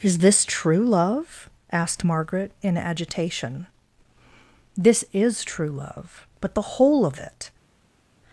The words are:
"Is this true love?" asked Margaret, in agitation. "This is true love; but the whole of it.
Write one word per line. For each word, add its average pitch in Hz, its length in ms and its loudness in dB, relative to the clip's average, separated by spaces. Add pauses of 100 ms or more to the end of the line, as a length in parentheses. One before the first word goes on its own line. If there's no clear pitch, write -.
"Is 180 180 2
this 190 260 6
true 170 400 0
love?" 226 680 0 (220)
asked 170 340 -2
Margaret, 170 480 -2 (100)
in 180 140 0
agitation. 170 880 -6 (1080)
"This 214 360 4
is 208 300 0
true 151 280 -6
love; - 560 -14 (140)
but - 140 -6
the 214 60 0
whole 269 440 4
of 139 140 -2
it. - 320 -16 (800)